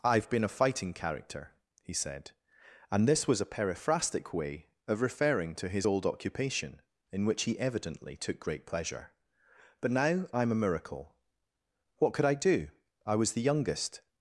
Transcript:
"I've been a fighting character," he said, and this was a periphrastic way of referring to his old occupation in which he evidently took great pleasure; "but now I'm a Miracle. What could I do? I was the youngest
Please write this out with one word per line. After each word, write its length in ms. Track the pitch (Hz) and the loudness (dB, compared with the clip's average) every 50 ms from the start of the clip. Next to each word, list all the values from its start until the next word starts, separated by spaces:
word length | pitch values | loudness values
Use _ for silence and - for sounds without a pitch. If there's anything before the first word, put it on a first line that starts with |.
| - | 4
"I've 280 | 123 117 110 107 - | 6 4 4 4 2
been 120 | 123 117 110 | 0 2 2
a 160 | 101 - - | 0 2 2
fighting 360 | 131 135 131 - 98 90 82 | 2 2 2 -2 -6 -6 -6
character," 560 | - - 82 78 - - - - 71 73 - _ _ _ _ _ _ _ | -4 -4 -4 -4 -4 -8 -10 -12 -12 -12 -14 _ _ _ _ _ _ _
he 100 | - 85 | -6 -6
said, 380 | - - 76 69 71 - - _ _ _ _ _ _ - - - - - _ | -4 -4 -4 -8 -10 -12 -16 _ _ _ _ _ _ -20 -20 -20 -20 -6 _
and 180 | 98 101 110 | 2 4 6
this 200 | 131 156 151 - | 6 4 4 4
was 120 | - 127 101 | 2 2 2
a 60 | 101 | 0
periphrastic 880 | - - - 104 95 87 - - - 160 170 - - - - - - - | -4 -2 -2 -2 -2 -2 -2 0 0 0 0 0 -2 -2 -4 -6 -4 -4
way 320 | 85 76 71 71 76 - _ _ _ _ | -4 -4 -4 -6 -8 -12 _ _ _ _
of 120 | - 107 107 | -4 0 0
referring 540 | 123 123 - - 147 151 143 101 85 82 80 | 0 -2 0 0 2 2 2 0 -2 -4 -6
to 140 | - - 90 | -6 -6 -4
his 180 | 95 101 95 | -2 0 2
old 220 | 107 98 98 - | 2 2 2 2
occupation 760 | 90 - - - 95 - - 135 135 - - - 69 - - _ _ _ _ _ _ | 0 -2 -2 -6 -6 -4 -4 -4 -4 -4 -6 -6 -8 -14 -18 _ _ _ _ _ _
in 140 | - 95 101 | -4 0 0
which 180 | 110 104 - | 2 2 0
he 160 | - 117 113 - | 0 -2 -2 0
evidently 560 | 123 131 120 101 - 85 73 - - 69 69 | -2 -2 -2 -2 -6 -6 -10 -10 -12 -14 -12
took 240 | - - - 92 - | -8 -6 -6 -6 -4
great 260 | - - 78 73 - | -4 -6 -6 -6 -6
pleasure; 460 | - - 87 82 - - 57 - - _ _ _ _ _ _ _ _ _ - - - _ _ | -6 -4 -4 -4 -4 -8 -10 -12 -16 _ _ _ _ _ _ _ _ _ -20 -20 -20 _ _
"but 100 | - 123 | -2 0
now 380 | 123 127 139 156 175 185 185 - | 2 2 2 2 2 0 -2 -2
I'm 200 | - 120 120 117 | 0 0 2 2
a 100 | 113 110 | 2 2
Miracle. 540 | 110 98 82 78 - - 73 69 - - _ _ _ _ _ _ _ _ _ _ _ _ _ _ _ _ _ | 2 2 0 0 -4 -8 -12 -12 -12 -16 _ _ _ _ _ _ _ _ _ _ _ _ _ _ _ _ _
What 160 | _ 160 123 - | _ 0 2 2
could 120 | - 143 | 2 2
I 100 | 143 143 | 2 2
do? 320 | 143 - 190 175 104 76 73 - _ _ _ _ _ _ | 4 4 4 4 4 0 -4 -12 _ _ _ _ _ _
I 100 | 107 107 | 0 2
was 180 | 107 113 107 - | 2 2 2 0
the 80 | 117 | 2
youngest 600 | 117 139 147 151 127 - 76 - - - - - _ _ _ _ | 2 2 2 2 2 0 0 -2 -4 -8 -8 -14 _ _ _ _